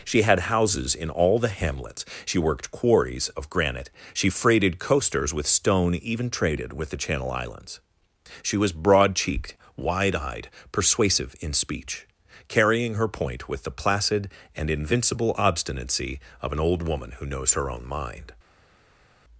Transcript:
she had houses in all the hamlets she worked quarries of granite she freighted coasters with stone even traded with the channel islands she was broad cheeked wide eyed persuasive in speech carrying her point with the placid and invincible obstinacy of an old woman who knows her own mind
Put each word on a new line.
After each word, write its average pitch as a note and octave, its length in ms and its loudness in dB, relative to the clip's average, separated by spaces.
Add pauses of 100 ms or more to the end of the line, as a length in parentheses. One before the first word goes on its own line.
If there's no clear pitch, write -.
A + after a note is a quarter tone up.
she G#2+ 180 4
had G2+ 160 6
houses F#2 560 0
in D#2+ 140 -6
all F2+ 300 4
the A#2 100 0
hamlets C2+ 560 -4 (200)
she - 140 0
worked D#2 320 -2
quarries C2+ 580 2
of C#2 200 -10
granite C2+ 400 -2 (240)
she - 160 2
freighted G2 500 2
coasters D#2+ 540 0
with D2+ 140 -2
stone F2+ 480 2
even A2+ 340 -4
traded D2 440 -2
with C#2+ 160 -6
the - 80 -6
channel C2 340 -4
islands A#1 480 -10 (640)
she - 140 0
was G2+ 140 4
broad G2 440 6
cheeked - 400 -2 (200)
wide F2 400 0
eyed B1+ 340 -8 (220)
persuasive G2+ 680 2
in D#2 140 -6
speech - 540 -6 (400)
carrying A2+ 480 2
her A2 120 0
point B1+ 400 -6
with C#2 160 -6
the - 80 -6
placid G2+ 600 0 (240)
and D#2 160 -4
invincible A2+ 640 0
obstinacy C2+ 840 -2 (220)
of C2+ 100 -4
an D2 80 -2
old E2+ 280 0
woman B1+ 320 -4
who C#2+ 80 -8
knows C2+ 260 0
her C#2 160 0
own A#1+ 160 -8
mind B1+ 480 -8 (1080)